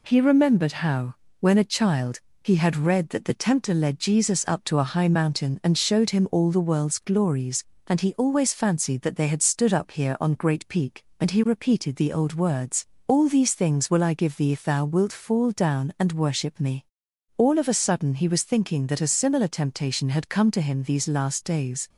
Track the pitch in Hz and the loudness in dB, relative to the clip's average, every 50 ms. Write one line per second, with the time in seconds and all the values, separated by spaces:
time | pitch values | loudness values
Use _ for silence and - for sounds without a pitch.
0 | _ - 247 254 254 277 277 277 294 285 240 180 165 147 - - 170 160 139 131 | _ 2 2 4 6 6 6 6 6 6 4 4 2 0 -2 -2 -2 0 0 0
1 | 123 127 - _ - - - _ - 185 196 214 202 _ - - 226 202 156 131 | -2 -6 -10 _ -20 -20 -10 _ 2 4 4 4 2 _ 0 0 2 2 2 0
2 | 127 123 120 - _ _ - _ _ - 196 165 160 170 156 147 147 170 185 190 | -2 -4 -6 -10 _ _ -20 _ _ 2 2 4 4 0 0 0 0 2 2 0
3 | 175 - - - - - - _ - 220 262 269 - - 175 165 156 147 143 - | 0 -2 -6 -6 -4 -4 -4 _ 0 0 0 0 0 0 0 0 0 0 -2 -2
4 | - 196 208 226 214 - 190 - - - 170 - _ - 156 147 135 131 - 175 | -2 0 2 2 2 0 -2 -2 -2 -2 -4 -4 _ -2 0 0 0 0 0 0
5 | 180 175 170 165 160 156 147 - 147 139 135 - - 170 170 - - - 208 214 | 2 2 2 2 0 0 -2 -2 -4 -4 -4 -2 0 0 0 0 0 0 2 2
6 | 226 208 - 196 190 - - 175 170 170 170 185 170 165 165 151 151 151 - - | 2 2 2 0 0 2 2 0 2 2 2 0 0 0 0 0 0 -2 -4 -6
7 | _ - 196 214 208 180 143 131 127 127 127 - - - - - _ - 180 165 | _ -2 0 0 2 0 0 -2 -4 -4 -6 -8 -8 -10 -20 -20 _ -4 -2 0
8 | 190 196 - - 247 269 269 285 269 - - - 233 208 175 156 - - 131 127 | 0 -2 -2 0 -2 0 0 0 0 0 -2 -2 -2 0 0 -2 -2 -4 -4 -2
9 | - 160 - - 156 147 160 156 - - - - 240 226 202 151 - - - 151 | -4 -4 -2 -2 -2 -2 0 0 0 -2 0 2 2 2 2 0 -2 -4 -6 -4
10 | 139 135 135 - 156 156 151 - - 160 156 156 - _ - 175 139 123 _ - | -2 -2 -2 -2 0 -2 -2 0 0 0 0 -2 -4 _ -2 -2 -2 -2 _ -14
11 | _ - - _ 170 180 185 214 220 226 226 _ - 254 233 - - 147 131 - | _ -20 -6 _ -2 0 2 2 2 0 -2 _ 0 0 0 0 0 -6 -2 -2
12 | 151 147 - 160 156 147 156 160 180 180 143 127 127 131 - - - _ - - | -2 -2 0 -2 -2 -2 -2 -2 -2 0 0 -2 -4 -6 -6 -8 -8 _ -20 -10
13 | _ - 254 285 311 285 285 269 262 233 - - 185 160 147 143 - - 175 170 | _ 2 2 4 4 4 4 2 2 2 0 0 0 0 2 0 0 2 2 2
14 | 175 170 160 - 180 156 143 - 147 143 143 - - 160 147 143 147 147 160 180 | 2 0 0 0 -2 -2 0 0 0 0 0 -2 -2 -2 -2 -2 -2 0 0 0
15 | 196 208 - - - - 226 226 240 240 214 - 190 156 143 135 135 151 - - | 0 0 -4 -12 -4 -2 0 0 0 0 0 0 0 0 0 0 -4 -6 -2 -2
16 | 190 180 160 160 156 147 135 - - 147 _ - 139 135 131 135 _ _ _ _ | -2 -2 0 0 -2 -2 -2 -2 -6 -6 _ -4 -4 -2 -2 -6 _ _ _ _
17 | _ _ _ _ _ _ _ - 233 269 302 320 277 269 220 - - - 180 165 | _ _ _ _ _ _ _ 0 2 2 4 2 0 0 -2 -2 0 0 0 0
18 | 160 139 135 135 175 170 175 175 - - 247 226 190 - 170 143 135 131 143 143 | 0 -2 -2 -2 -2 0 0 -2 -2 0 0 0 0 0 -2 -2 -2 -2 -2 -2
19 | 165 147 - - - 277 277 277 226 165 - - 147 135 - - 143 135 127 - | -2 -2 -2 0 0 0 0 0 0 -2 -2 -4 -4 -4 -4 -4 -6 -4 -4 -2
20 | 143 131 135 156 156 _ - 196 214 220 - 202 156 143 135 135 131 - 143 143 | -2 -2 -2 -2 -4 _ 0 2 2 2 2 0 -2 -2 -2 -4 -2 -2 -2 -2
21 | - 160 147 143 135 135 - - - - 170 156 135 123 127 - - - _ | -2 -2 -2 -2 -2 -2 -4 -6 -4 -4 -2 -2 -2 -4 -6 -8 -10 -10 _